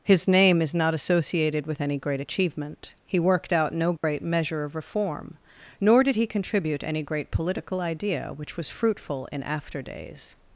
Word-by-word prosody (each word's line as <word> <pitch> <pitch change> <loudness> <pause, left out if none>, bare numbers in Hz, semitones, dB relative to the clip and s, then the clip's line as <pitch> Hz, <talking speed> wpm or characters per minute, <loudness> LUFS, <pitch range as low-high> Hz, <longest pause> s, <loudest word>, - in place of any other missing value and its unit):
His 195 -3 +5
name 185 -2 +7
is 160 -3 -1
not 160 -1 +2
associated 155 -1 +1
with 155 -2 -4
any 145 -1 -2
great 140 0 -3
achievement, 150 -1 -3
he 185 - 0
worked 180 +1 +2
out 155 -2 +2
no 165 +1 +1
great 155 -3 -2
measure 165 -2 -1
of 145 - -7
reform, 200 +6 -5 0.4
nor 220 +5 +7
did 270 -1 +2
he 225 +1 +2
contribute 195 -8 -2
any 155 0 -3
great 150 0 -4
political 185 +2 -3
idea 170 0 -3
which 150 +3 -10
was 165 -4 -3
fruitful 200 - -2
in 140 -2 -6
after 145 -2 -6
days. - - -11
165 Hz, 175 wpm, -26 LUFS, 150-185 Hz, 0.4 s, name